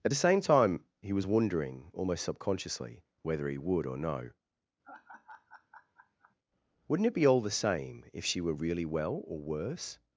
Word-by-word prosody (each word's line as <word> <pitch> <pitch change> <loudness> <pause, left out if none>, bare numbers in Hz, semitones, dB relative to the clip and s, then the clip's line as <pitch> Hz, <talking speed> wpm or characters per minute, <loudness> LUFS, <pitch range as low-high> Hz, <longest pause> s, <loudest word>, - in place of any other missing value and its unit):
At - - +2
the - - 0
same 175 +7 +6
time 140 - +5 0.2
he 100 -1 -6
was 100 -1 0
wondering, 85 - 0
almost 90 -3 -2
subconsciously, - - -4 0.2
whether 80 -3 -2
he 70 0 -5
would 85 -1 -1
or 65 0 -6
no. 70 -6 -5 2.6
Wouldn't 155 +10 +2
it 235 - +2
be 150 - +5
all 130 -2 +8
the 105 -3 -4
same 80 - -1
if - - -10
she - - +1
were 85 -2 -1
really 85 +2 -2
well 80 0 -2
or 80 - -8
worse? 75 +1 -6
85 Hz, 160 wpm, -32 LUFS, 75-105 Hz, 2.6 s, all